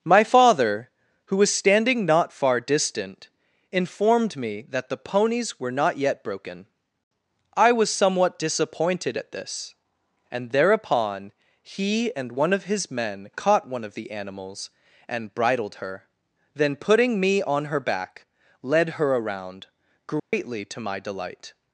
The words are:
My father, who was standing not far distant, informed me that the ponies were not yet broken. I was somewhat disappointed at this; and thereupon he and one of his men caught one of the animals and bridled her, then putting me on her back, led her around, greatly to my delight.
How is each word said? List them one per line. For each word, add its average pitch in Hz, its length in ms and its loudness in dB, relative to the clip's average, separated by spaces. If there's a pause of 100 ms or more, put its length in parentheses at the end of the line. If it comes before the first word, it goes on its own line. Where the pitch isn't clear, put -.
My 190 200 6
father, 139 640 4 (360)
who 196 120 -2
was 202 160 4
standing 220 540 2
not 156 260 2
far 127 260 0
distant, 117 720 -4 (420)
informed 208 640 0
me 113 340 -6
that 131 200 -4
the 131 80 -4
ponies 226 640 -2
were 123 120 -4
not 143 240 0
yet 135 280 -2
broken. 95 420 -10 (880)
I 226 160 6
was 220 200 2
somewhat 180 480 2
disappointed 160 760 -2
at - 160 -8
this; - 440 -12 (560)
and 123 200 -8
thereupon 123 840 0 (280)
he 214 540 -2
and 127 160 -8
one 151 220 0
of 196 100 -2
his 196 260 -4
men 104 460 -6
caught 202 320 2
one 123 160 -6
of 104 100 -12
the 110 160 -10
animals 98 600 -10 (360)
and 113 280 -8
bridled 117 420 0
her, 95 320 -12 (460)
then 143 240 0
putting 220 420 2
me 196 220 2
on 143 240 -2
her 143 160 -2
back, 95 440 -6 (360)
led 160 300 2
her 139 240 0
around, 95 520 -6 (400)
greatly 123 560 -6
to - 160 -12
my 98 200 -6
delight. 95 520 -10 (220)